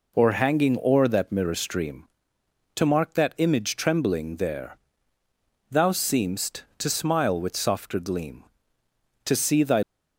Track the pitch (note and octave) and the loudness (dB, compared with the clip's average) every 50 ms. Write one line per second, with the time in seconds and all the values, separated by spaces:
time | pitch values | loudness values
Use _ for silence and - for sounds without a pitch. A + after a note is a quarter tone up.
0 | _ _ _ B2 A#2 A2+ G#2+ A2+ C3 C3+ D3+ D3+ C#3+ C#3 B2+ - - B2+ C3 C#3 | _ _ _ 4 4 4 4 2 0 0 2 2 2 2 2 2 2 2 4 4
1 | C3+ B2 A2 G2 F#2 _ G2+ G2 F#2 E2+ E2+ - - - - F#2 E2 D2 C2+ B1 | 4 4 2 0 0 _ -2 -2 0 0 -2 -4 -6 -4 -2 -4 -4 -4 -6 -12
2 | - _ _ _ _ _ _ _ _ _ _ _ _ _ _ - D#3+ D3 D3 D3+ | -20 _ _ _ _ _ _ _ _ _ _ _ _ _ _ 0 0 2 2 2
3 | E3 _ _ - D#3 B2+ - - E3 E3+ D#3 A#2+ G#2 - - - - D#3+ D#3+ E3+ | 0 _ _ 0 0 0 0 0 0 2 2 0 0 -4 -8 -2 -2 0 0 2
4 | C#3 G#2 F2+ D#2+ D#2 D#2+ E2 E2 F#2+ E2 D2+ C#2 B1+ - - _ _ _ _ _ | 0 0 0 -2 -4 -6 -6 -4 -4 -4 -4 -6 -10 -14 -18 _ _ _ _ _
5 | _ _ _ _ _ _ _ _ _ _ _ _ _ _ C3 D3+ E3+ F#3 F#3 - | _ _ _ _ _ _ _ _ _ _ _ _ _ _ 0 2 2 2 0 -2
6 | - - C#3 B2+ G2+ F2+ F#2 - - - - - - _ _ _ - D3+ - - | -2 0 0 0 0 0 -2 -4 -6 -8 -10 -12 -20 _ _ _ -6 -4 -4 -2
7 | - D#3 E3 E3 D3 A2 F#2 E2+ F2 F#2 - - - A#2 G2 F#2+ - _ - F#2+ | -2 0 0 2 2 0 0 0 -4 -4 -4 -2 -2 -2 -2 -2 -4 _ -6 -4
8 | F2 F#2+ F2+ F2+ E2 C#2+ B1+ B1+ - _ _ _ _ _ _ _ _ _ _ _ | -4 -2 -4 -4 -4 -8 -12 -16 -20 _ _ _ _ _ _ _ _ _ _ _
9 | _ _ _ _ _ - C#3 - - - D3+ D3+ D3+ C3+ C3 A2 G2+ _ _ _ | _ _ _ _ _ -2 -2 0 0 0 2 2 4 4 2 2 2 _ _ _
10 | _ _ _ | _ _ _